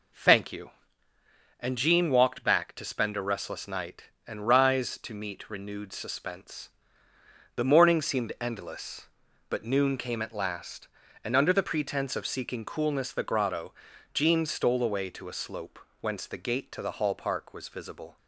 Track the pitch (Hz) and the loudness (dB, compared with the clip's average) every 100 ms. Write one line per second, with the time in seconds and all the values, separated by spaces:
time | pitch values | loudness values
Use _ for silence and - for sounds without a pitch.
0 | _ - - 120 - 87 87 _ _ _ | _ 0 4 4 4 -10 -10 _ _ _
1 | _ _ _ _ _ _ 127 123 135 170 | _ _ _ _ _ _ -4 0 2 4
2 | 170 127 127 - 110 92 85 - - - | 6 6 6 4 2 2 0 -12 -10 -2
3 | 107 101 98 98 - 95 - 95 87 - | 0 0 -2 -2 -4 -8 -6 -6 -6 -12
4 | - _ - 107 104 127 131 131 123 - | -20 _ -12 -6 4 6 6 2 -2 -8
5 | - 104 104 95 - 104 101 101 98 - | -10 -8 -8 -10 -10 -8 -6 -8 -8 -10
6 | 104 - 92 90 - - - _ _ _ | -10 -8 -8 -10 -14 -16 -18 _ _ _
7 | _ _ - - - - 131 151 170 170 | _ _ -20 -20 -8 -2 6 8 8 6
8 | - 131 113 - 120 107 85 80 - - | 2 -2 -2 -4 -4 -4 -8 -10 -12 -14
9 | - _ _ _ _ 107 110 139 139 135 | -18 _ _ _ _ -6 0 2 2 -2
10 | 127 117 113 110 95 87 - - - _ | -4 -4 -4 -2 -4 -4 -10 -16 -20 _
11 | - - 107 131 151 185 185 156 143 143 | -20 -10 0 2 4 2 2 -4 -2 -2
12 | 139 107 - - 120 117 107 - 151 143 | -2 -4 -4 -6 -4 -6 -4 0 0 0
13 | 127 - 110 113 101 87 85 - - - | -2 -4 0 2 2 -2 -8 -14 -20 -20
14 | - - 151 165 156 - 127 123 120 101 | -8 0 2 2 0 0 2 2 2 0
15 | 95 - 90 - - 95 82 - - _ | -4 -8 -10 -8 -6 -8 -8 -14 -20 _
16 | 110 104 - 95 104 127 - - 98 - | -4 -4 -8 -8 -2 -4 -4 -6 -6 0
17 | 104 98 107 90 - 87 - 92 85 82 | -2 0 -2 -2 -6 -14 -10 -10 -10 -12
18 | 82 - | -14 -16